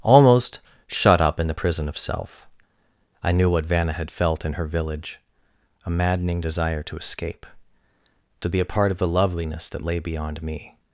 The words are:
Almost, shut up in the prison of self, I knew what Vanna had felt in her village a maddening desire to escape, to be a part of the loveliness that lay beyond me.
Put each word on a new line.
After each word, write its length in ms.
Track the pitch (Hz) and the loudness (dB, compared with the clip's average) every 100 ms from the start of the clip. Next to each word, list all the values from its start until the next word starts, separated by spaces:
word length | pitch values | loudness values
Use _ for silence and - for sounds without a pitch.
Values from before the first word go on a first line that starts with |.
Almost, 560 | 110 135 135 123 - - _ _ _ | 8 8 8 6 2 -10 _ _ _
shut 340 | - 107 87 | 2 4 6
up 180 | 78 - | 4 2
in 80 | 82 | -4
the 60 | |
prison 380 | 80 90 80 73 | -2 -2 -2 -4
of 80 | - | -4
self, 500 | - - - - - - _ _ _ _ _ _ | -4 -6 -8 -18 -20 -20 _ _ _ _ _ _
I 100 | 87 | 0
knew 180 | 87 92 | 2 4
what 160 | 85 80 | 2 0
Vanna 260 | 85 85 | 0 0
had 180 | 80 80 | -4 -8
felt 360 | - 85 80 80 | 0 0 0 -4
in 80 | |
her 120 | 76 78 | -6 -4
village 540 | 82 80 78 - - _ _ _ _ _ _ - | -4 -4 -8 -12 -18 _ _ _ _ _ _ -4
a 40 | |
maddening 500 | 85 90 90 87 87 | 0 0 0 -2 -2
desire 440 | 80 80 82 78 | -4 -2 -2 -4
to 140 | - 78 | -8 -6
escape, 480 | - - 82 - - - - _ _ _ _ _ _ _ | -4 -4 -8 -10 -18 -20 -20 _ _ _ _ _ _ _
to 80 | 90 | -4
be 100 | 92 | -2
a 60 | 90 | -2
part 260 | 104 101 | 0 0
of 60 | 95 | 0
the 100 | 90 | 0
loveliness 600 | 87 95 85 80 78 - | 2 0 -2 -6 -6 -8
that 140 | - | -6
lay 160 | 82 85 | -4 -4
beyond 420 | 82 80 78 78 | -4 -6 -6 -8
me. 380 | 82 78 - _ _ | -8 -10 -14 _ _